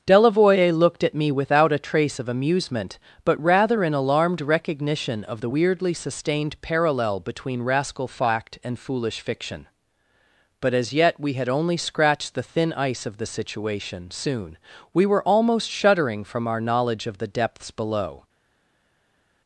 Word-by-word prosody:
Delavoye 195 -4 +7
looked 170 +2 +3
at 170 - +2
me 150 0 0
without 145 +3 +4
a 145 - +2
trace 150 -3 0
of 130 -3 -8
amusement, 130 - -2 0.3
but - - +2
rather 195 +7 +4
in 160 -3 +1
alarmed 150 +5 +2
recognition 150 - -2
of 120 +1 -10
the 120 - -3
weirdly 175 +7 +1
sustained 150 0 -4
parallel 135 - 0
between 120 +4 -7
rascal 130 0 -1
fact 115 -1 -2
and 120 0 -7
foolish 115 -3 -5
fiction. - - -8 0.9
But 130 -1 0
as 125 -1 0
yet 165 +3 +4
we 145 -1 -4
had 130 -1 -4
only 160 +7 0
scratched 150 -2 +1
the 125 - -4
thin 165 +6 -1
ice 130 -4 -3
of 115 -3 -9
the 110 - -5
situation; 105 -5 -7
soon 95 - -6 0.4
we 180 +4 +5
were 200 -1 +2
almost 225 +3 +3
shuddering 155 - +2
from 115 +7 -5
our 115 0 -2
knowledge 115 -1 -1
of 105 -4 -8
the 115 - -6
depths 115 +2 -4
below. 110 -2 -5
140 Hz, 155 wpm, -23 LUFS, 115-165 Hz, 0.9 s, Delavoye